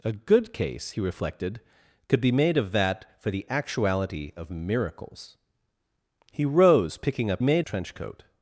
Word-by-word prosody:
A 110 - -2
good 220 - +2
case, - - -5
he 110 - -6
reflected, 95 +2 -5 0.5
could - - +2
be 130 -1 +3
made 150 +6 +3
of 105 -10 0
that 95 -2 -1
for 105 - -3
the 95 0 -6
actuality 95 - -2
of 85 -1 -13
miracles. 95 +7 -6 0.9
He 145 - -2
rose, 145 - +6
picking 130 -6 -3
up 95 +6 -2
made 155 +5 +3
trench 100 - -7
coat. - - -12
110 Hz, 155 wpm, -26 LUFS, 95-140 Hz, 0.9 s, rose